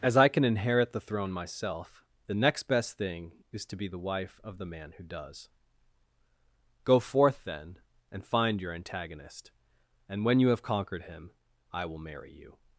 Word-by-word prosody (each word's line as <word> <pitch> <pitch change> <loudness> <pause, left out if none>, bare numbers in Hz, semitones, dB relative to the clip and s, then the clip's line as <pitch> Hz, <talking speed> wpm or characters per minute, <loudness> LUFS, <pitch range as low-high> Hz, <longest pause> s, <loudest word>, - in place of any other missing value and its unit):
As 130 0 +3
I 135 +1 +10
can 140 +1 +2
inherit 120 +1 +2
the - - -3
throne 100 -3 -5
myself, 90 -1 -8 0.2
the - - -4
next 140 +8 +3
best 120 -2 0
thing 85 -4 -7 0.2
is 105 -1 -9
to 105 - -11
be 100 -1 -6
the 90 - -10
wife 95 +2 -6
of 100 -4 -13
the 95 - -9
man 80 -2 -13
who 95 - -17
does. 85 - -13 1.4
Go 130 -1 +8
forth, 140 +3 +3
then, 80 +3 -11 0.3
and 95 0 -12
find 115 -4 +1
your 90 -2 -6
antagonist, 85 -4 -11 0.6
and 100 +2 -5
when 125 +2 +5
you 130 - +6
have 120 -2 +3
conquered 100 -6 -4
him, 85 -2 -16 0.4
I 90 - -4
will 80 -1 -9
marry 80 -2 -13
you." - - -22
100 Hz, 180 wpm, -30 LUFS, 85-120 Hz, 1.4 s, I